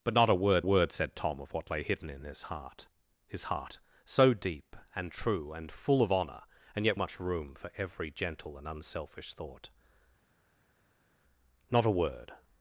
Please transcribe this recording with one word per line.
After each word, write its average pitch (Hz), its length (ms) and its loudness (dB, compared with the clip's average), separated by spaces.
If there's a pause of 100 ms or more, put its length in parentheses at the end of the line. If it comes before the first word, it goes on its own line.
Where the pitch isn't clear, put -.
But 110 100 0
not 113 160 8
a 101 60 6
word 92 300 4
word 92 300 4
said - 240 -2
Tom 71 260 -4
of 69 120 -12
what - 180 -6
lay 76 120 -2
hidden 78 300 -4
in 71 140 -12
his 71 200 -12
heart; 71 440 -12 (400)
his - 160 -6
heart, - 340 -4 (280)
so 131 260 6
deep, 92 420 -4 (220)
and 90 160 -6
true, 82 400 -2
and 80 180 -10
full 135 320 2
of 98 120 4
honour, 80 300 -2 (300)
and 107 120 -2
yet 101 120 2
much 95 260 -4
room 85 360 -4
for - 220 -12
every 85 340 -6
gentle 78 480 -8
and 76 80 -12
unselfish 78 680 -8
thought; - 380 -14 (2000)
not 117 160 4
a 110 60 6
word. 71 420 0 (260)